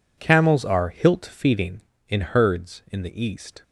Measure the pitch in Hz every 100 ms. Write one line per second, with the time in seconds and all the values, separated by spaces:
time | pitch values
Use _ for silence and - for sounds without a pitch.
0 | _ _ - 160 160 147 101 92 87 -
1 | 160 180 - - 139 104 92 95 _ _
2 | _ 104 87 123 110 87 90 - _ 98
3 | 90 - 117 95 - - _